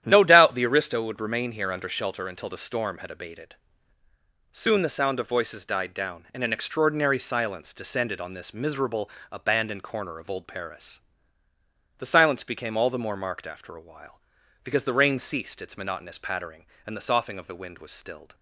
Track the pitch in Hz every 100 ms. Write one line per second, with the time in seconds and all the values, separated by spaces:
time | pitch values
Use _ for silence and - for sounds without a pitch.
0 | 110 202 175 170 165 123 120 143 - 120
1 | 113 107 107 120 123 110 95 92 90 -
2 | 104 - 95 90 107 92 - 117 107 85
3 | 87 78 85 82 82 - _ _ _ _
4 | _ _ _ _ _ - 226 208 165 -
5 | 139 127 117 120 113 107 - 98 92 95
6 | 95 85 - 127 120 113 - - 156 151
7 | 143 135 - 120 113 92 - - 98 127
8 | 120 95 90 92 87 107 147 135 127 110
9 | 101 - - 101 - 110 110 101 - 107
10 | 92 80 85 95 90 92 85 76 - -
11 | _ _ _ _ _ _ _ _ _ _
12 | 127 165 156 127 - 117 117 110 123 123
13 | 110 98 95 87 87 78 - 82 82 78
14 | 76 - _ _ _ _ - 139 135 123
15 | 143 135 - 123 - - 90 - 95 92
16 | 87 - - 92 85 80 _ _ - 107
17 | - 120 117 98 85 87 92 - 76 -
18 | - 78 76 -